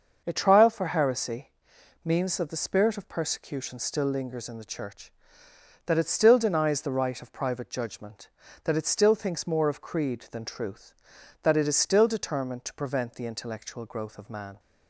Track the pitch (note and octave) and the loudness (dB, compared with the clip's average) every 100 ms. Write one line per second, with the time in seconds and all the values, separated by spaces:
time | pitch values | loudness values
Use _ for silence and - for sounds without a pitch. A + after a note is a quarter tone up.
0 | _ _ - D#3+ - G3 A3+ - E3+ E3+ | _ _ -6 0 6 8 8 4 -2 0
1 | C#3 A#2+ - A#2 - _ _ - - _ | 0 0 -6 -8 -10 _ _ -20 -20 _
2 | E3 E3 F#3 - D#3 D#3 - F#3+ A3 G#3+ | 0 0 0 -2 -4 -6 -2 2 2 0
3 | - - D#3 - - C#3 - B2 - - | -8 -6 -4 -6 -6 -8 -8 -8 -6 -2
4 | C#3+ C3+ B2+ A#2+ A2+ A2+ G#2+ - G#2 - | 0 -2 -4 -8 -10 -12 -10 -10 -10 -12
5 | - _ _ - - - _ _ - D#3+ | -20 _ _ -20 -20 -20 _ _ -2 0
6 | D#3+ - A3 B3 A3 E3 D#3 D3 D3 C3 | 0 4 6 6 4 2 0 0 -2 -2
7 | C3 B2 A#2+ - C3 B2 A#2 - A2+ - | -2 -4 -14 -6 -4 -4 -6 -6 -6 -8
8 | G#2 G#2+ - _ - - - D#3 - - | -16 -18 -20 _ -20 -8 -2 0 0 4
9 | G#3 G#3+ G3 E3+ - D#3+ D3+ C#3 - E3+ | 4 4 -2 -4 -2 0 0 -2 -6 -2
10 | C#3+ A#2 - A#2 A2+ - A2 G2+ - _ | -2 -4 -8 -10 -10 -6 -8 -8 -20 _
11 | _ - - _ D#3+ D#3 D3 C#3+ - G3 | _ -20 -20 _ 2 2 2 0 2 4
12 | A3+ A3 - C#3+ C3 B2 - - C#3 C3+ | 4 2 -4 -4 -4 -8 -10 -8 -4 -2
13 | A#2+ - A#2 A2+ A#2+ A2 - - A2+ A2+ | -4 -6 -8 -8 -8 -10 -10 -12 -8 -8
14 | G#2+ - G2+ G#2+ G2+ G2+ _ _ | -8 -10 -12 -10 -10 -14 _ _